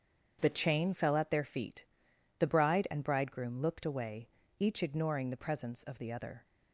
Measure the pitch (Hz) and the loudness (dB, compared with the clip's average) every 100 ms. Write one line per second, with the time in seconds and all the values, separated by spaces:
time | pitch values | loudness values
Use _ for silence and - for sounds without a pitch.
0 | _ _ _ _ 151 - 170 151 180 180 | _ _ _ _ 2 4 2 2 0 2
1 | 156 151 156 151 139 139 110 - - _ | 2 2 2 0 -2 -6 -8 -10 -20 _
2 | _ _ _ _ 151 160 151 180 196 147 | _ _ _ _ 2 4 4 4 0 -4
3 | 139 139 135 - 123 123 156 - 160 135 | 0 0 0 -4 -6 -2 -2 -2 -4 -4
4 | 113 107 120 _ _ _ 208 - 160 151 | -6 -8 -14 _ _ _ 0 0 -2 0
5 | 160 143 131 131 - 151 120 120 - 127 | 0 0 -2 -4 -4 -4 -4 -8 -10 -8
6 | 117 117 117 120 _ _ _ | -8 -6 -8 -12 _ _ _